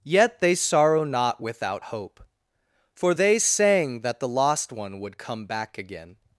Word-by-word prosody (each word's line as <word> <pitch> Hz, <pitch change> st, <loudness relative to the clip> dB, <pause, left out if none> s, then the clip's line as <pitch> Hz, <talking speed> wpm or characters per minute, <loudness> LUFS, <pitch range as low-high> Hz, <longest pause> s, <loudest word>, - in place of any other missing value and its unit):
Yet 220 Hz, +10 st, +2 dB
they 175 Hz, -1 st, +3 dB
sorrow 155 Hz, -3 st, +3 dB
not 125 Hz, -5 st, -2 dB
without 115 Hz, +1 st, -7 dB
hope, -, -, -13 dB, 0.7 s
for 180 Hz, -1 st, 0 dB
they 200 Hz, +5 st, +3 dB
sang 195 Hz, -, +2 dB
that 120 Hz, 0 st, -5 dB
the 130 Hz, -, -5 dB
lost 140 Hz, +3 st, -1 dB
one 100 Hz, -4 st, -12 dB
would 100 Hz, 0 st, -13 dB
come 110 Hz, -4 st, -11 dB
back 110 Hz, -1 st, -8 dB
again. 95 Hz, -1 st, -15 dB
135 Hz, 160 wpm, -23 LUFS, 110-175 Hz, 0.7 s, they